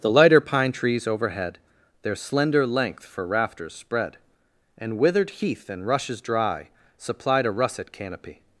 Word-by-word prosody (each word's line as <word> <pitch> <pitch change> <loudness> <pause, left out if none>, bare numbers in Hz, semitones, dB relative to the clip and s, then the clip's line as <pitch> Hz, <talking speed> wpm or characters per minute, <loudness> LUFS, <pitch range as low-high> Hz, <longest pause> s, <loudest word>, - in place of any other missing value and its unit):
The 110 - +1
lighter 155 +3 +10
pine 130 -2 +1
trees 120 -2 -1
overhead 110 -5 -3 0.4
Their - - -3
slender 145 0 +2
length 125 0 -2
for 95 - -8
rafters 100 -5 -2
spread, - - -4 0.6
And 110 -1 -7
withered 195 - +3
heath 200 - -6
and 95 -1 -9
rushes 130 -2 -2
dry 115 -2 -2 0.3
Supplied 135 -1 0
a 115 - +1
russet 125 +4 -3
canopy. - - -13
120 Hz, 145 wpm, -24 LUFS, 110-140 Hz, 0.6 s, lighter